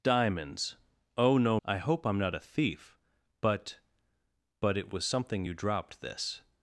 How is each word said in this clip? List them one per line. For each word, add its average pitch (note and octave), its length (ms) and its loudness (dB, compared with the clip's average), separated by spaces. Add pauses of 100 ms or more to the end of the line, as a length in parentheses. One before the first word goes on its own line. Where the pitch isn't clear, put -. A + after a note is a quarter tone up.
"Diamonds! G2+ 720 0 (400)
Oh, B2+ 200 6
no. A2+ 260 4
I G2 140 -2
hope C#3+ 300 -2
I'm G2+ 100 2
not F#2+ 160 0
a D#2+ 60 -6
thief. - 580 -4 (440)
But - 380 -2 (800)
but G2+ 160 2
it G2 140 -6
was F#2+ 140 -4
something A2+ 400 -2
you F2+ 100 -4
dropped G2+ 460 -4
this." - 440 -10 (180)